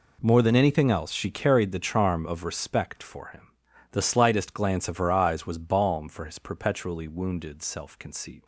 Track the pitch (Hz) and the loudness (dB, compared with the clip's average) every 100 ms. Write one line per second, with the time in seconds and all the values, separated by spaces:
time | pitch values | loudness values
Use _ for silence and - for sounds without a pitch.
0 | _ - 110 120 113 120 143 143 135 95 | _ -2 4 6 6 6 6 4 2 2
1 | 78 - 101 - 147 131 101 90 - 113 | -2 -6 -6 -2 2 4 2 -2 -2 2
2 | 98 85 80 85 85 - - 120 - - | 2 2 -2 -6 -6 -8 -2 -2 -2 -10
3 | - - - - - _ _ - _ 104 | -16 -16 -16 -18 -20 _ _ -20 _ -2
4 | - 123 120 107 - - 101 92 - 87 | 0 4 4 2 -4 -4 0 0 -2 -2
5 | 87 92 90 80 - 82 82 95 101 80 | 0 2 2 0 -6 -10 -2 0 2 -2
6 | 78 - 78 - - - 107 - 92 82 | -6 -12 -14 -14 -12 -4 -4 -4 -6 -6
7 | 80 80 92 87 80 76 - - 71 - | -8 -6 -4 -4 -8 -12 -12 -10 -14 -16
8 | 73 - - 67 | -14 -12 -14 -16